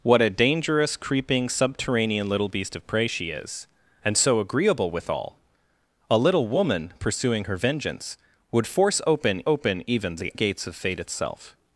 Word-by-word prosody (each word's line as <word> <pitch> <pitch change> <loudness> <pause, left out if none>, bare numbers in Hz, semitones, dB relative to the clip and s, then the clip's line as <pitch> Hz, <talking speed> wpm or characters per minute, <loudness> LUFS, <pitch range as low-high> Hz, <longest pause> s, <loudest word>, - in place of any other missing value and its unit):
what 120 0 +6
a 110 - +5
dangerous, 150 +7 +2
creeping, 135 -2 -1
subterranean 115 -6 0
little 100 0 0
beast 95 +1 -5
of - - -12
prey 110 +1 +1
she 90 -7 -3
is! - - -9 0.4
And 105 0 0
so 110 - +6
agreeable 100 - +1
withal!... - - -5 0.7
A - - +6
little - - +3
woman, 80 +3 0
pursuing 110 -1 -1
her 95 -1 -4
vengeance, 130 +8 -3 0.3
would 115 -1 +1
force 195 - +3
open 145 - +2
open 145 - +1
even 105 -9 -2
the - - -6
gates 100 -4 -2
of 90 - -10
Fate 90 -2 -3
itself. 85 - -7
115 Hz, 160 wpm, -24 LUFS, 100-135 Hz, 0.7 s, what